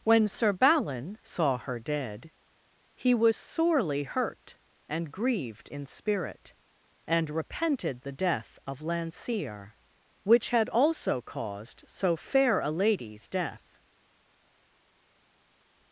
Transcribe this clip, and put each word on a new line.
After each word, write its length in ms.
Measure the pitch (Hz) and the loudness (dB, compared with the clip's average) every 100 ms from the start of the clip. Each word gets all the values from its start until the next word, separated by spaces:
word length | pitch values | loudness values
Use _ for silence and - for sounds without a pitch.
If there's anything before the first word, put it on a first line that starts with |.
When 240 | 220 226 214 | 6 4 4
Sir 240 | - 220 | 2 0
Balin 680 | 185 269 320 175 127 147 214 | 4 4 4 0 -4 -6 -10
saw 380 | - - 151 123 | -8 0 2 2
her 180 | - 120 | -2 -6
dead 540 | 117 147 120 104 160 _ _ _ _ _ _ | -2 -4 -4 -8 -14 _ _ _ _ _ _
he 180 | _ 254 | _ 2
was 240 | 240 226 220 | 4 4 2
sorely 640 | - - 339 311 175 143 | -4 0 2 2 2 -2
hurt 560 | 139 262 226 - - - _ _ - | -2 -2 -2 -6 -18 -20 _ _ -6
and 220 | 156 160 | -4 -4
grieved 580 | 185 247 226 123 107 - | -2 0 0 -4 -8 -10
in 160 | 143 139 | -10 -10
spirit, 680 | - - 202 127 - - _ _ _ _ _ - | -6 -2 -2 -2 -8 -18 _ _ _ _ _ 0
and 240 | 170 156 | 0 0
repented 720 | 156 - - 330 285 165 123 | -4 -6 -4 -2 0 -2 -4
the 100 | - | -8
death 460 | 135 185 120 - - - | -2 0 0 -4 -14 -10
of 160 | 135 | -6
Lancear, 920 | 151 170 165 - - 226 135 104 101 _ _ _ _ _ | -4 -2 -4 -8 -4 -4 -4 -8 -14 _ _ _ _ _
which 260 | 196 240 - | 4 4 6
had 200 | 240 208 | 2 2
also 560 | 214 302 320 - 131 | 4 4 2 -2 -2
caused 600 | - 143 110 101 113 - - | -4 -6 -4 -6 -10 -16 -16
so 280 | - 185 | -2 0
fair 440 | 165 - 269 269 185 | 0 2 2 4 2
a 100 | 139 | 0
lady's 580 | 160 208 214 110 107 - | 2 2 0 -4 -12 -6
death. 520 | 185 147 98 _ _ _ _ _ _ _ _ _ _ _ _ _ _ _ _ _ _ _ _ _ _ _ | -4 -4 -8 _ _ _ _ _ _ _ _ _ _ _ _ _ _ _ _ _ _ _ _ _ _ _